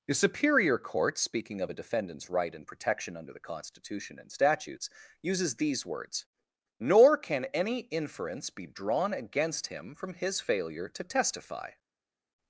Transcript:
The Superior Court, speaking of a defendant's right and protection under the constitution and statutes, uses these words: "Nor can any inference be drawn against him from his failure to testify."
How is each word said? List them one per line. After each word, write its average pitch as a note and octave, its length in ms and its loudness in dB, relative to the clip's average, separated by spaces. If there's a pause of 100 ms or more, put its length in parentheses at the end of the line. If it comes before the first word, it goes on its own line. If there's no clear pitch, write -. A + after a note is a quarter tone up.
The C#3 80 2
Superior G3+ 600 4
Court, - 400 0
speaking G#2+ 440 -4
of F2 100 -2
a E2+ 40 -6
defendant's E2+ 580 -4
right F2 240 0
and D2+ 140 -14
protection - 500 -4
under D#2 160 -12
the - 80 -16
constitution - 800 -10
and - 120 -18
statutes, - 600 0 (320)
uses F3 340 0
these C#3+ 300 0
words: - 400 -6 (540)
"Nor A3 360 10
can C#3 380 -2
any G#3+ 280 -2 (100)
inference G2 580 -6
be F#2 160 -10
drawn C3 480 -2
against D3+ 540 -2
him B2+ 260 -10
from F#3 220 -10
his F#3+ 240 -2
failure F2 500 -2
to - 140 -10
testify." - 720 -4 (760)